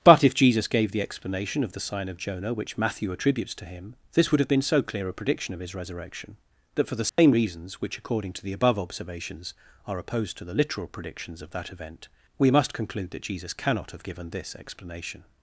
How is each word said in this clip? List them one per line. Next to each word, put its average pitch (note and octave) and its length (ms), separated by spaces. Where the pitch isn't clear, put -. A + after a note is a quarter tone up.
But E3 200
if C3+ 100
Jesus A2+ 340
gave A2 240
the G#2 100
explanation G2 600
of F#2+ 100
the G2+ 60
sign G2 300
of F2+ 80
Jonah G2 380
which - 220
Matthew A2 340
attributes A#2+ 440
to - 100
him, F2+ 280
this E3 180
would D3 80
have C#3 100
been C3+ 140
so D3 180
clear G2 260
a F#2 60
prediction - 400
of E2+ 60
his F2+ 160
resurrection, F2+ 640
that C#3+ 140
for - 80
the A2 100
same D#3+ 280
reasons F#2 500
which, - 180
according G2 360
to - 100
the G2 80
above G#2 260
observations, F2 760
are G2 100
opposed G#2+ 400
to G2+ 60
the F2 100
literal A2+ 320
predictions E2 560
of D#2 80
that F2+ 200
event, E2 360
we C3+ 140
must C#3+ 220
conclude G2+ 360
that - 120
Jesus F2 300
cannot A2 380
have - 140
given F2 260
this F2+ 240
explanation. E2+ 720